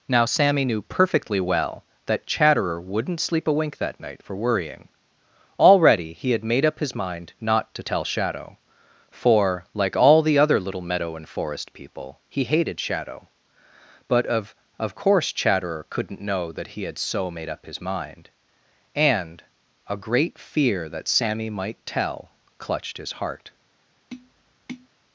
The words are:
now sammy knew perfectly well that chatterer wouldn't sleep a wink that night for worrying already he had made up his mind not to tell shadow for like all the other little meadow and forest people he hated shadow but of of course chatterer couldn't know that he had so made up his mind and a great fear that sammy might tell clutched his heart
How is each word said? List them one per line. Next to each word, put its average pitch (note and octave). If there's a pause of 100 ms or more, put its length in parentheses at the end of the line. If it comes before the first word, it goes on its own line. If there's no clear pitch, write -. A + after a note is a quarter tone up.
now A#2+
sammy C#3+
knew A2+
perfectly C#3+
well F2 (220)
that A2
chatterer A2
wouldn't A2+
sleep -
a D3+
wink D3+
that -
night D2+
for G2
worrying G2 (680)
already D3
he B2+
had A2
made B2
up D#3
his C#3+
mind F2+
not A2
to -
tell E2+
shadow E2+ (520)
for G2+
like G2
all D3
the D3+
other C#3+
little F#2
meadow E2+
and D#2+
forest D2+
people C2+
he C3+
hated B2
shadow D#2 (800)
but B2
of A2+ (220)
of A2
course -
chatterer F2+
couldn't F#2+
know F#2+
that E2+
he G#2
had E2
so F#2+
made E2
up D#2
his E2
mind E2+ (680)
and G2+ (460)
a G#2
great A#2+
fear G2+
that D#2+
sammy A2
might G#2
tell - (240)
clutched -
his D#2
heart - (1600)